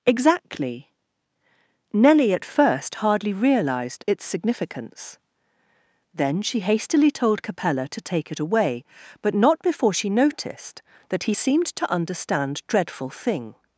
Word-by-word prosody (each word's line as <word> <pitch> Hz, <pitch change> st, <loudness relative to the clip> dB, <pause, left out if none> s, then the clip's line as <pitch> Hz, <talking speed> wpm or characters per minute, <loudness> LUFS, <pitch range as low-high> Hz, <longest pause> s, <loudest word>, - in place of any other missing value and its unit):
"Exactly. 245 Hz, -, +1 dB, 1.0 s
Nellie 260 Hz, 0 st, +7 dB
at 180 Hz, -, -2 dB
first 290 Hz, -1 st, +2 dB
hardly 210 Hz, -1 st, 0 dB
realised 190 Hz, -, 0 dB
its 205 Hz, -, -1 dB
significance. 225 Hz, +5 st, -6 dB, 0.9 s
Then 145 Hz, +4 st, -1 dB
she 225 Hz, +2 st, -2 dB
hastily 230 Hz, -, +3 dB
told 220 Hz, -6 st, 0 dB
Capella 160 Hz, -11 st, -3 dB
to 225 Hz, -, -9 dB
take 165 Hz, -7 st, -4 dB
it 155 Hz, -, -7 dB
away, 155 Hz, -, 0 dB, 0.4 s
but 210 Hz, -1 st, 0 dB
not 265 Hz, +11 st, +4 dB
before 290 Hz, -, +1 dB
she 205 Hz, +4 st, -1 dB
noticed 270 Hz, +9 st, -1 dB, 0.3 s
that -, -, -3 dB
he 220 Hz, -, 0 dB
seemed 280 Hz, +10 st, +1 dB
to -, -, -4 dB
understand 165 Hz, -5 st, -3 dB
dreadful 165 Hz, -, -1 dB
thing. 135 Hz, -, -5 dB
210 Hz, 125 wpm, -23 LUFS, 155-250 Hz, 1.0 s, Nellie